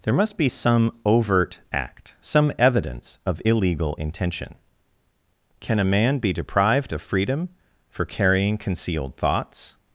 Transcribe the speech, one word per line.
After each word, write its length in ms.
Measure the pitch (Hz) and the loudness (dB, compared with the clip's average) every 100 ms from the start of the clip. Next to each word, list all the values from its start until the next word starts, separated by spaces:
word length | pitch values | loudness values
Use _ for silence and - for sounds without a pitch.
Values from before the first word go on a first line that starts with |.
There 100 | - | 0
must 220 | 135 220 | 0 0
be 140 | - 139 | 0 0
some 460 | - - 117 113 - | 2 2 2 2 0
overt 540 | 104 117 104 95 87 - - | 2 2 4 2 2 -6 -8
act, 420 | 71 64 - - _ | -6 -6 -14 -20 _
some 320 | - 151 151 - | 0 2 2 4
evidence 640 | 127 123 73 62 - - - | 4 4 -2 -8 -12 -6 -6
of 140 | 87 | -2
illegal 520 | 110 113 95 80 78 - | 0 2 0 0 -2 -2
intention. 580 | 78 - 87 - - - _ _ _ _ _ _ _ _ _ _ | -6 -4 -4 -4 -12 -14 _ _ _ _ _ _ _ _ _ _
Can 180 | - 107 | -4 0
a 60 | 95 | 2
man 340 | 101 117 139 | 2 2 0
be 140 | 107 | 0
deprived 580 | 85 80 98 101 131 135 | -2 -2 0 2 2 -2
of 100 | 80 | -10
freedom 480 | - 95 98 139 180 _ _ _ _ | -2 -2 0 -2 -6 _ _ _ _
for 140 | - | -8
carrying 540 | 85 - 98 95 101 107 | -6 0 2 4 2 -2
concealed 580 | - 87 - 80 67 - | -4 -4 -2 -4 -4 -2
thoughts? 600 | 76 87 139 - - _ _ | -2 -2 -4 -14 -16 _ _